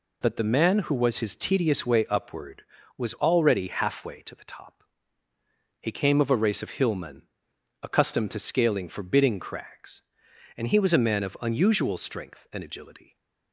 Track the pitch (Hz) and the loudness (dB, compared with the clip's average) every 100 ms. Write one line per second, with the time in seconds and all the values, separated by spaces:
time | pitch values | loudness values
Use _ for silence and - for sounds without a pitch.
0 | _ _ 117 - 107 127 175 208 - 135 | _ _ -2 0 0 2 4 2 -2 0
1 | 120 - 107 - - 190 165 143 123 117 | 0 0 -4 -4 -2 0 2 0 2 2
2 | 107 104 - 80 71 69 - - - - | 2 -2 -4 -12 -12 -16 -20 -20 -20 -8
3 | 120 - 151 175 151 113 92 - 107 - | -8 -2 2 4 4 2 0 -4 -4 -4
4 | 80 73 - - - - - _ _ _ | -12 -12 -16 -18 -18 -18 -18 _ _ _
5 | _ _ _ _ _ _ _ _ 117 - | _ _ _ _ _ _ _ _ -8 0
6 | 143 143 135 120 107 101 101 - 127 95 | 2 4 4 2 2 0 -6 0 0 0
7 | 82 69 _ _ _ _ _ _ - - | -6 -12 _ _ _ _ _ _ -2 2
8 | 143 - 107 107 - - 117 101 90 - | 2 0 -2 -2 -2 2 2 0 -6 -10
9 | 92 139 135 101 - - - - - - | 0 2 2 0 -8 -10 -12 -18 -16 -16
10 | _ _ _ _ - - 117 208 190 156 | _ _ _ _ -20 -8 2 2 4 4
11 | 117 104 95 - 117 117 202 208 123 92 | 4 2 -2 -4 -4 2 2 4 0 -2
12 | - 90 69 - _ 101 80 - 76 78 | -6 -8 -12 -18 _ -10 -10 -12 -16 -20
13 | - _ _ _ _ | -20 _ _ _ _